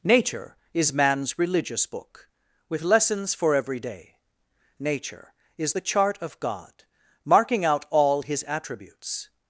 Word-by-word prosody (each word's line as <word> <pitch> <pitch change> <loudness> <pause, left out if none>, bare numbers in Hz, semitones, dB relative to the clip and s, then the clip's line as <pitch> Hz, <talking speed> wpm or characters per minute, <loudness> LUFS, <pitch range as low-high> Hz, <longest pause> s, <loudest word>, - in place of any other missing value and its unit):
Nature 240 +2 +2 0.2
is 160 -3 +3
man's 140 -2 +2
religious 175 - 0
book, - - -13 0.4
with 160 -1 -4
lessons 210 +1 +3
for 160 -4 +1
every 135 -2 -1
day. 120 -6 -12 0.6
Nature 145 -1 -6 0.2
is 155 -2 -1
the 190 - -3
chart 200 +1 +1
of - - -9
God, - - -8 0.4
marking 230 -5 +4
out 150 -2 +1
all 145 -1 +4
his 145 -1 -4
attributes. 150 +2 -7
155 Hz, 135 wpm, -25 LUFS, 140-190 Hz, 0.6 s, marking